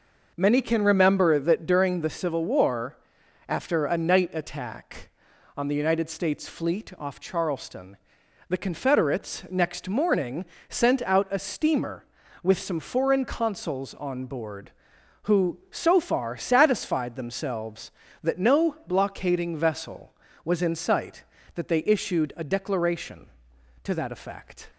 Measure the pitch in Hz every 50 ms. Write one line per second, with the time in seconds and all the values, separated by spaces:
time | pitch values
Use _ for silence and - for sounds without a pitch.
0 | _ _ _ _ _ _ _ - 180 202 233 262 - - 233 220 208 202 202 190
1 | 185 190 196 185 185 165 156 147 135 160 165 - 165 143 180 180 190 185 180 175
2 | 151 156 - - - 175 160 165 160 185 254 302 202 139 123 117 117 135 - _
3 | _ _ _ _ _ _ _ _ _ - 151 156 - - 175 160 151 131 170 170
4 | 165 165 180 190 185 - - 160 151 - - 151 127 117 - - - _ - -
5 | - - _ _ _ _ _ _ _ _ _ - 143 143 147 147 147 156 165 160
6 | 160 160 - - 180 160 147 - - - - - 165 170 175 214 - - - -
7 | 151 143 - - - - - 170 165 156 139 120 - - - 107 92 92 101 _
8 | _ _ _ _ _ _ _ _ - _ 170 - - 196 165 - - 262 294 240
9 | 170 143 151 202 - - - - - - 185 185 175 175 - - - 185 190 247
10 | 320 359 269 180 135 120 127 156 185 - - - - _ - - 233 240 262 254
11 | - 185 190 190 202 196 196 190 - - - - - 311 320 233 143 110 95 90
12 | _ _ _ _ _ - - - - 180 190 - - - 180 160 - - - 254
13 | 269 269 269 269 262 - - - 233 226 202 - - 175 139 131 135 - - -
14 | 147 139 131 127 131 123 139 127 113 107 101 98 104 - _ _ _ _ _ _
15 | _ _ _ _ _ - 214 196 185 180 165 - _ _ - - - 330 370 370
16 | - - 190 135 120 113 123 123 - - 247 247 302 285 254 - - - 170 131
17 | 123 123 117 131 120 117 - - - 139 123 110 110 110 104 - - - _ _
18 | - - - _ - 160 - 180 180 226 277 311 330 330 - - - 170 180 190
19 | 196 202 196 - 196 180 175 165 175 170 165 151 160 160 151 - - 120 95 -
20 | - - _ _ _ _ _ _ _ 160 175 143 180 165 165 - - - 208 143
21 | 95 98 - - - _ _ _ _ - _ - 160 - 170 160 160 - 208 -
22 | - - 180 165 156 143 - - 160 139 190 196 196 - 196 180 170 170 175 165
23 | - - 98 82 - - - _ _ _ _ _ _ _ _ - _ - 185 156
24 | 139 117 117 - - - 90 95 - - - - - - _